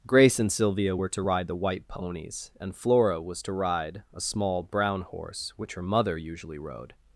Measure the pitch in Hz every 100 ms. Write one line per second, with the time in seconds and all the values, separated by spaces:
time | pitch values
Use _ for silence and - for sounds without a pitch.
0 | - 127 131 - 107 - 107 98 98 90
1 | 95 - 95 92 87 90 95 92 - -
2 | 90 87 82 - - _ 95 - 120 123
3 | 107 82 85 87 - 95 92 85 78 95
4 | - 90 - 107 98 90 87 104 101 95
5 | 87 85 82 - - - 107 - 90 107
6 | 104 82 80 82 82 76 76 60 58 -
7 | _